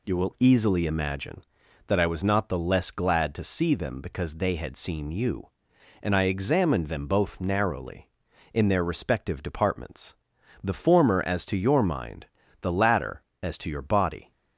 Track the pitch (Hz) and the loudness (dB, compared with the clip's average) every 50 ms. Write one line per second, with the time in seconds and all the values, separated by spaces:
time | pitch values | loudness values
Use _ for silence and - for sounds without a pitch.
0 | _ 101 92 87 90 98 - _ 123 127 127 120 107 107 95 90 85 78 80 78 | _ -2 -2 0 0 -2 0 _ 6 6 6 6 4 2 2 2 0 0 -2 -2
1 | 78 73 71 71 - - - - _ _ _ _ _ _ _ _ _ - 104 90 | -2 -4 -4 -6 -8 -12 -12 -16 _ _ _ _ _ _ _ _ _ 0 2 2
2 | 85 85 85 80 92 101 104 107 107 _ 95 87 85 87 95 92 92 - - - | 2 2 0 0 2 2 2 2 2 _ -2 -2 0 2 2 2 0 -2 -4 -2
3 | 90 90 85 82 78 78 73 - 82 - - - 165 170 143 87 87 65 62 67 | 0 2 2 2 0 0 -4 -6 -4 -4 -2 0 2 0 0 0 -2 -6 -6 -8
4 | 69 - - - 87 80 76 80 92 92 90 76 82 69 65 - - 95 82 78 | -10 -10 -6 -4 -6 -6 -4 -2 -2 -2 -2 -2 -6 -8 -6 -4 -4 -4 -4 -4
5 | 73 73 82 98 123 120 73 55 - _ _ _ _ _ _ _ _ - _ - | -4 -4 -4 -2 -2 -2 -4 -6 -10 _ _ _ _ _ _ _ _ -20 _ -8
6 | - 107 101 95 95 95 95 95 95 104 151 185 185 165 127 92 80 73 80 71 | -2 0 0 2 2 0 0 -2 0 0 2 2 2 2 2 0 0 -2 -4 -6
7 | 71 71 92 101 101 - - - 92 95 98 98 104 92 73 65 65 60 50 - | -2 0 0 0 0 0 -4 -6 -4 -2 0 0 0 -2 -4 -6 -10 -12 -14 -16
8 | - _ _ _ _ _ _ _ - _ - 113 107 101 95 92 85 85 85 - | -20 _ _ _ _ _ _ _ -20 _ 0 2 4 4 4 2 2 0 -2 -4
9 | - - 120 107 _ - 82 69 - 76 - - 107 101 - - 58 - - - | 0 -2 -2 -2 _ -6 -6 -6 -8 -12 -2 0 0 0 0 -2 -10 -14 -14 -16
10 | - - - _ _ _ _ _ _ _ - - - 98 90 - - 170 175 175 | -18 -18 -20 _ _ _ _ _ _ _ -20 -8 -6 -6 -6 0 4 4 6 6
11 | 156 117 95 92 - - 90 87 - - 110 95 90 120 147 139 110 90 73 65 | 6 6 4 2 0 -2 -2 -2 -2 -2 -2 0 2 2 2 4 2 2 0 -4
12 | 58 57 50 - - _ _ _ _ _ _ _ - 95 87 92 110 113 117 98 | -8 -12 -14 -16 -18 _ _ _ _ _ _ _ -4 -2 0 2 4 4 4 2
13 | 65 52 50 - _ _ _ _ - 87 78 - - 85 73 71 67 - 104 101 | 0 -4 -10 -12 _ _ _ _ -6 -6 -6 -6 -8 -8 -8 -8 -2 0 2 2
14 | 95 80 - - - _ _ _ _ _ _ | 2 0 -4 -8 -18 _ _ _ _ _ _